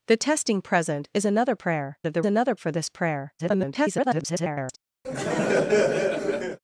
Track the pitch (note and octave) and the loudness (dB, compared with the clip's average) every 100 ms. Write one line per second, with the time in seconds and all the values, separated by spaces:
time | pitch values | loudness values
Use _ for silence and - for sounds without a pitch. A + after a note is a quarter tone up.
0 | - A3+ C4+ D4+ - G3 - F#3 E3 C#3+ | 2 2 2 0 2 0 2 0 2 -4
1 | C#3+ G3+ G3+ G#3 B3 G#3+ F3+ D#3 C#3 D3 | -2 -2 2 2 2 0 -2 -2 -4 -6
2 | D#3+ D#3+ G3+ G#3 B3 G#3 E3 D#3+ D3+ - | -2 0 2 2 2 0 -2 -2 -6 -2
3 | E3+ D3 C#3 _ E3 G3+ C#3 C#3 A#3+ A#3 | -2 -2 -6 _ -2 0 0 0 0 2
4 | C4 G3 - E3+ E3 D3 C3 - _ _ | 0 0 -2 -2 -2 -2 -6 -10 _ _
5 | - - - - - - - G#3 - F#3+ | -10 -6 -2 0 2 2 4 4 4 2
6 | - - - - - - | 0 -2 -2 -4 -6 -8